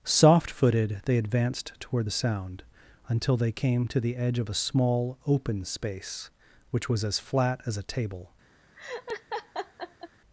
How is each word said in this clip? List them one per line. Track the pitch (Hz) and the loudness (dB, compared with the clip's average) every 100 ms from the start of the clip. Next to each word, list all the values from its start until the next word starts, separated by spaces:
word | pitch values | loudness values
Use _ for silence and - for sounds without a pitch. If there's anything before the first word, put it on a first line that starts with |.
Soft | - - 156 170 - | 0 6 8 8 4
footed | - 127 113 107 101 | 2 4 4 0 -2
they | - 123 | 0 0
advanced | 104 120 120 127 - - | 2 0 0 -2 -10 -14
toward | - 123 | -4 -2
the | 104 | -2
sound | - 120 104 92 92 - - - - - | -2 -2 -2 -6 -12 -16 -20 -20 -20 -4
until | 117 - 123 | -2 2 2
they | 117 | 0
came | - 135 120 120 | 0 0 2 0
to | 135 | 0
the | 117 123 | -2 -2
edge | 123 123 | -2 0
of | 104 | -2
a | |
small | 98 - 135 123 120 123 127 - | -4 0 2 4 2 -2 -6 0
open | 143 - 104 | 0 0 -4
space | 90 - 110 95 - - - _ _ - _ | -6 -6 -6 -6 -10 -12 -14 _ _ -20 _
which | 120 - | -4 0
was | 113 | -2
as | 107 - | 0 -4
flat | - 135 127 127 - | -2 0 0 0 -4
as | 101 | -6
a | |
table. | 98 - 110 92 90 _ _ _ _ - - 494 - 440 _ 440 - - - - - _ 339 _ _ | -6 -6 -6 -8 -14 _ _ _ _ -20 -12 -12 -10 -12 _ -12 -10 -12 -12 -14 -16 _ -20 _ _